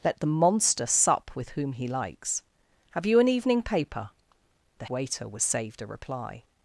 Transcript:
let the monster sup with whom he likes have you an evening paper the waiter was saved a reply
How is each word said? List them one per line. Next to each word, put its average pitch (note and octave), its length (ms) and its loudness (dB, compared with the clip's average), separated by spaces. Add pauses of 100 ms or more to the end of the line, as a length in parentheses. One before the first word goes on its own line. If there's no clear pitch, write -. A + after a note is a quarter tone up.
let - 160 0
the D3+ 80 0
monster E3 600 2
sup - 480 2
with B2+ 140 -6
whom C#3 240 -4
he B2 140 -6
likes A#2+ 540 -6 (500)
have F3 140 -4
you A3+ 140 8
an B3 80 6
evening B3 340 2
paper C#3+ 480 -4 (720)
the - 80 -10
waiter B2+ 400 -6
was G#2 160 -6
saved A2+ 380 -4
a G#2+ 60 -10
reply A2 560 -10 (200)